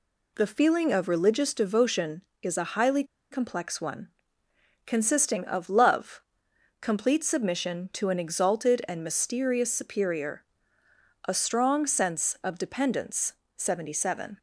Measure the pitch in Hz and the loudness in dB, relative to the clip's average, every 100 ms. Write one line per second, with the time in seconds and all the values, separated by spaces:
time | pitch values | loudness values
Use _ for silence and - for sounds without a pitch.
0 | _ _ _ - 208 - 302 339 330 190 | _ _ _ -2 -2 4 2 4 2 2
1 | 185 170 190 233 285 - 196 220 240 - | 2 4 4 4 -2 0 0 4 2 2
2 | 160 160 _ _ 185 175 170 208 254 277 | -4 -8 _ _ -6 -4 -4 2 2 2
3 | 277 _ _ - 233 175 170 - 156 135 | -2 _ _ -6 -4 -4 -6 -6 -6 -6
4 | - _ _ _ _ _ _ _ - 226 | -14 _ _ _ _ _ _ _ -2 0
5 | 220 294 - 214 - 185 170 202 240 143 | 2 2 2 0 -2 -6 0 6 6 4
6 | - - _ _ _ _ _ _ - 208 | -4 -20 _ _ _ _ _ _ -2 0
7 | 254 311 - 311 208 175 180 175 185 - | 2 2 0 0 0 -2 -4 -6 -8 -4
8 | 196 180 165 - 185 220 254 247 - 170 | -2 0 -2 0 2 2 2 2 0 -6
9 | 160 - - 240 262 247 233 - - 214 | -4 -2 -2 -2 0 0 0 -2 -4 -2
10 | 190 165 147 - _ _ _ _ _ _ | 0 -2 -6 -8 _ _ _ _ _ _
11 | _ _ - 185 - 233 254 285 285 - | _ _ -4 -2 0 2 2 2 0 0
12 | 185 165 - - 185 180 185 - 277 156 | 0 0 -4 -4 -6 -4 -6 -2 0 0
13 | - - - _ _ - - 175 156 151 | -4 -4 -6 _ _ -6 -2 -2 -4 -4
14 | 190 170 - 202 | -2 -4 -8 -10